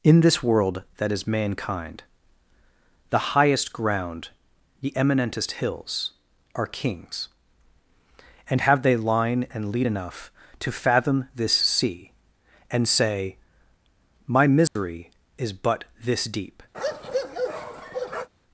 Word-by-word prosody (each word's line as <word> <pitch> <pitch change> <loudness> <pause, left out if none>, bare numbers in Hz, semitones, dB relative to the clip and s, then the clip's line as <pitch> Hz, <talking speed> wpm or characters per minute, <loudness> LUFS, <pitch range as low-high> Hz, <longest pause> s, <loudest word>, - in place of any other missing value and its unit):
In 160 +2 +9
this 165 -1 +6
world 105 -6 +2 0.2
that 105 0 -1
is 100 0 -3
mankind, 110 -3 -3 1.1
the - - +1
highest 145 -2 +5
ground, 95 -7 -3 0.5
the 135 0 -5
eminentest 130 -3 +1
hills, - - -3 0.4
are - - -2
kings; - - -6 1.2
and 130 -1 +1
have 135 -1 +5
they 130 -2 +6
line 115 +2 +1
and 105 -2 -5
lead 125 +3 +1
enough 100 -7 -5 0.3
to - - -4
fathom 130 +1 +2
this 115 -4 0
sea, - - +3 0.6
and 120 -2 +1
say, 95 -4 +2 0.9
My 135 +3 +6
misery 100 - +2 0.3
is 115 -5 -4
but 95 - -1 0.2
this 120 +1 0
deep? 105 -4 -8
115 Hz, 105 wpm, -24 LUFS, 100-130 Hz, 1.2 s, In